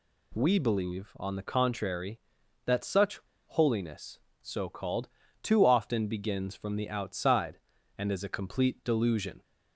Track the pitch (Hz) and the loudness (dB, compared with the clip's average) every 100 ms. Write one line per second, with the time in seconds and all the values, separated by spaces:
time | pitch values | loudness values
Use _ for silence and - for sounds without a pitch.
0 | _ _ _ 107 147 202 123 101 90 92 | _ _ _ 0 2 2 2 0 0 -6
1 | 95 - 98 95 - 127 127 120 98 87 | -10 -8 -6 -6 -2 0 0 0 -4 -4
2 | 92 113 _ _ _ _ - 123 - 196 | -6 -10 _ _ _ _ -2 -2 2 2
3 | 202 - _ _ _ - 156 110 85 76 | 2 -2 _ _ _ 2 2 2 -4 -12
4 | - - _ _ - 107 92 - 90 101 | -16 -18 _ _ -10 -6 -6 -6 -4 -4
5 | 127 _ _ _ - 220 143 123 - 113 | -6 _ _ _ 2 6 8 6 2 -2
6 | 107 107 104 98 95 - 107 104 104 104 | -2 -2 -2 -2 -4 -6 -6 -4 -4 -6
7 | 95 - 139 120 82 - _ _ _ - | -6 -2 2 2 0 -12 _ _ _ -6
8 | 101 95 95 - 98 - 127 - - 113 | -2 -2 -4 -6 -4 0 0 0 -2 2
9 | 120 113 92 - _ _ _ | 2 2 -2 -10 _ _ _